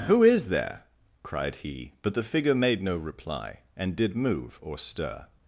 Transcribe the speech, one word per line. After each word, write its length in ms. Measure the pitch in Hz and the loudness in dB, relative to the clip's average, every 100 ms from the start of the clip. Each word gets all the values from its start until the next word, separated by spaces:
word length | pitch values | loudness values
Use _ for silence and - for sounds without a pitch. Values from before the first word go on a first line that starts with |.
| - | 4
"Who 160 | 233 | 8
is 240 | 226 240 110 | 8 6 2
there?" 360 | 80 50 - _ _ _ _ | -2 -2 -10 _ _ _ _
cried 320 | - 73 71 | -10 -4 -4
he, 380 | - 78 67 64 _ | -6 -10 -10 -12 _
but 120 | 104 | -2
the 100 | 110 | -2
figure 320 | 110 160 147 | -2 0 2
made 260 | 127 127 107 | 2 2 2
no 140 | 95 87 | 0 -4
reply, 600 | 78 - - 71 53 - _ | -6 -10 -10 -8 -10 -16 _
and 200 | - 95 | -6 -4
did 220 | 87 113 | 0 -2
move 440 | 104 131 80 60 - | 0 -2 -2 -6 -14
or 160 | 80 73 | -12 -8
stir. 500 | - - 73 - - _ | -8 -6 -6 -8 -18 _